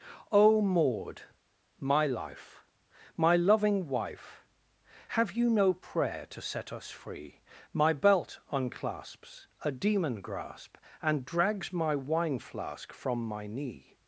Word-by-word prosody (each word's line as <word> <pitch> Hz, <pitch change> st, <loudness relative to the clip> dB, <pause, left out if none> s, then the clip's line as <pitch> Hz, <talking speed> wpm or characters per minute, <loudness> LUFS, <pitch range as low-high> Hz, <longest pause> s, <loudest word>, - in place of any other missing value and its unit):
"O 215 Hz, +1 st, +8 dB
Maud, 170 Hz, -, 0 dB, 0.6 s
my 145 Hz, +3 st, +3 dB
life! 125 Hz, -4 st, -7 dB, 0.5 s
my 165 Hz, +1 st, +5 dB
loving 200 Hz, +1 st, +4 dB
wife! 125 Hz, -4 st, -6 dB, 0.6 s
Have 225 Hz, -5 st, +1 dB
you 240 Hz, +1 st, +2 dB
no 200 Hz, -5 st, +5 dB
prayer 180 Hz, -, -3 dB
to -, -, -12 dB
set -, -, -6 dB
us -, -, -9 dB
free? 75 Hz, -1 st, -12 dB, 0.3 s
My 155 Hz, +2 st, +4 dB
belt 190 Hz, +4 st, +3 dB
unclasps, 130 Hz, -3 st, -6 dB
a 150 Hz, -, -1 dB
demon 160 Hz, -, 0 dB
grasp -, -, -9 dB, 0.2 s
And 155 Hz, -4 st, 0 dB
drags 180 Hz, +5 st, 0 dB
my 160 Hz, -4 st, +1 dB
wine 150 Hz, 0 st, -1 dB
flask -, -, -9 dB
from 120 Hz, -2 st, -3 dB
my 105 Hz, -1 st, -6 dB
knee!" 115 Hz, -, -9 dB
160 Hz, 125 wpm, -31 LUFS, 130-195 Hz, 0.6 s, O